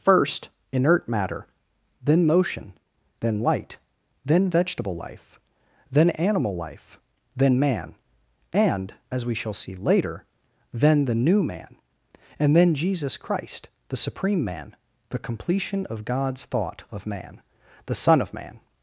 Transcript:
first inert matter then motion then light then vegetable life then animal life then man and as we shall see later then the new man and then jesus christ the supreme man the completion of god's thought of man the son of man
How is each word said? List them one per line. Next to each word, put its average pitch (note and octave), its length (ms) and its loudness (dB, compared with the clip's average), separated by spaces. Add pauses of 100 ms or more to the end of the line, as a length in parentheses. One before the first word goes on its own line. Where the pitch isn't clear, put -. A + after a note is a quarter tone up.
first F3 480 2 (220)
inert C#3+ 360 2
matter F#2+ 380 -2 (580)
then D#3+ 220 4
motion D#3 480 0 (460)
then A2 200 -2
light A#2 380 -2 (480)
then F3+ 240 2
vegetable E3 460 -2
life - 440 -14 (520)
then D#3 200 4
animal D#3+ 440 0
life D#2+ 420 -10 (380)
then B2+ 240 4
man G#2+ 380 -2 (560)
and A2+ 420 0 (160)
as B2+ 160 -4
we A#2+ 80 -2
shall A2 180 -4
see - 220 -8
later F#2+ 480 -2 (500)
then D3 340 4
the B2 100 0
new E3+ 260 4
man G2+ 320 -6 (640)
and D3 160 4
then E3+ 220 6
jesus D#3+ 400 -2
christ - 540 -8 (180)
the B2+ 80 -2
supreme F#3 480 0
man E2+ 320 -8 (320)
the - 100 -4
completion F#3 680 -4
of A2 180 -8
god's C3 400 -2
thought G2+ 480 -4
of G#2 120 -10
man G2+ 360 -8 (460)
the A#2+ 120 -2
son D#3+ 220 6
of G2 120 -4
man - 280 -12 (220)